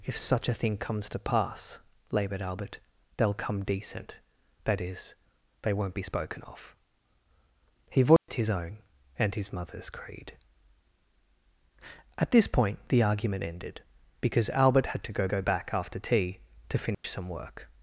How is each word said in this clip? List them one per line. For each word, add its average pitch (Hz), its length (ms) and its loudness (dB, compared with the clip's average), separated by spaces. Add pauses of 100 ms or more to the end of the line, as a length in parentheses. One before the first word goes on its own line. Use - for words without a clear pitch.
'If - 140 -4
such - 320 2
a 120 40 0
thing 110 240 -2
comes 107 320 -4
to - 100 -4
pass,' - 600 -2 (320)
laboured 98 300 -2
Albert, 95 380 -6 (380)
'they'll 104 180 4
come 101 280 -4
decent, - 560 -4 (440)
that 98 180 0
is, 90 320 -8 (480)
they 107 120 0
won't 98 200 -2
be 98 80 -4
spoken - 420 -4
of.' - 320 -18 (1160)
He 135 100 4
voiced 127 320 6
his 110 160 0
own 92 300 -2 (400)
and 104 160 2
his 101 180 -4
mother's 90 380 -8
creed. - 420 -14 (1800)
At - 140 0
this 233 160 8
point 107 400 2
the 120 160 6
argument 104 400 0
ended, 87 380 -8 (400)
because 113 280 2
Albert 131 380 4
had - 160 -6
to - 80 -8
go 98 160 0
go 98 160 0
back 92 320 -2
after - 260 -4
tea 95 400 0 (300)
to - 100 -2
finish - 320 -4
some 90 180 -6
work. - 400 -10 (160)